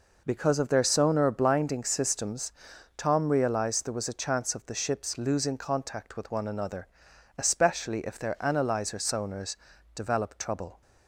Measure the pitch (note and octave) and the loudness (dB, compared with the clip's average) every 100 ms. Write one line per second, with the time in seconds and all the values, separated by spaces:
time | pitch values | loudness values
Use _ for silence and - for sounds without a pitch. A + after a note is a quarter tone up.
0 | _ _ - B2 D#3 D3 C3+ C3+ B2 - | _ _ -6 0 2 2 4 4 4 4
1 | D3 D#3 C#3 A2 C3 C#3 D3+ B2+ - - | 6 6 4 4 4 4 0 -2 -2 0
2 | C3+ - G#2 A#2+ - _ - - - - | 0 0 -4 -6 -10 _ -20 -20 -20 -4
3 | D3+ D#3 D#3 C#3+ B2 A2+ A2+ A2+ - A#2+ | 2 2 4 4 4 2 0 -2 -4 -4
4 | A#2 A#2 - C3 B2 A2+ - A2+ - C#3 | -6 -6 -2 -2 -2 -8 -8 -6 -2 -2
5 | - - A#2+ C#3+ C#3 C3+ - C#3 - A2+ | -4 -4 0 0 0 -4 -2 -4 -4 -10
6 | - - G2+ A2 G#2 G#2 G2 F#2+ - _ | -10 -12 -4 -4 -2 -4 -4 -6 -12 _
7 | - - _ - - - E3+ - - A2 | -20 -20 _ -4 -2 4 4 2 -4 -4
8 | - - A#2 - C#3 D3+ B2+ A2 G#2 G2+ | -6 -6 -6 -2 0 0 2 0 -2 -4
9 | - A2+ G2+ G2 F#2+ - - - _ - | -2 -2 -4 -6 -8 -10 -16 -20 _ -10
10 | A2 A#2 G#2 - - G#2 F2+ - _ _ | 0 0 0 -6 -6 -6 -8 -14 _ _